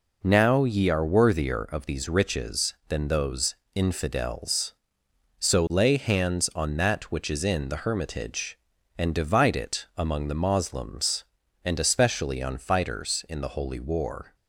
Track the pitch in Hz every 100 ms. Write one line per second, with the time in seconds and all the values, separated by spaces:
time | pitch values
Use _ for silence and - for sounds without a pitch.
0 | _ _ 92 104 113 135 131 101 95 78
1 | 80 101 117 82 67 58 52 76 - 69
2 | 65 87 98 - 55 - - - _ 78
3 | 73 76 69 65 - - _ 98 95 87
4 | 71 67 60 - - - - _ _ _
5 | _ _ _ _ - 90 85 87 120 139
6 | - 95 90 90 - - 78 76 95 107
7 | - 80 - 73 95 85 67 76 113 110
8 | 76 - 57 - - - _ _ _ -
9 | 85 80 76 110 135 69 52 - - -
10 | 82 76 73 76 92 98 85 64 57 -
11 | - - _ _ _ _ 90 80 - -
12 | - - 73 65 65 65 - 92 85 53
13 | - - - 78 67 - 67 67 67 82
14 | 67 - - _